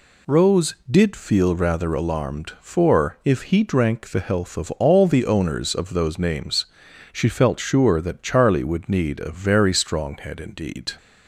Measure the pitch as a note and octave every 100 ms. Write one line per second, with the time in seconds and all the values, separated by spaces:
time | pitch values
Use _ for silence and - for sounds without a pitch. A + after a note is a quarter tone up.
0 | _ _ - D3 F#3+ F#3+ D#3+ - - D3
1 | G#3+ - - G2+ F2+ F2 F2 E2+ F2 D2+
2 | E2+ D#2+ C#2 D2 D#2+ - - - E3+ G2
3 | D2+ - D3 C3 - F#3+ A3 C3 A2+ A2+
4 | - G2 - F#2 F2 - E2+ - D3 F#3+
5 | F#3+ C#3 - G#2+ F2 B1+ - - F2 F2+
6 | D#2+ D#2 F2 D2 - - - _ - -
7 | - - A#2+ - B2 E2+ - C3+ B2+ E2
8 | F2 - - B2+ A#2+ D#2+ C2 E2+ - F#2+
9 | D#2 C#2 - E2 G2 G#2 G2 F2+ - D#2+
10 | C#2+ C#2+ D#2 D2 D#2+ - D2 - - -
11 | _ _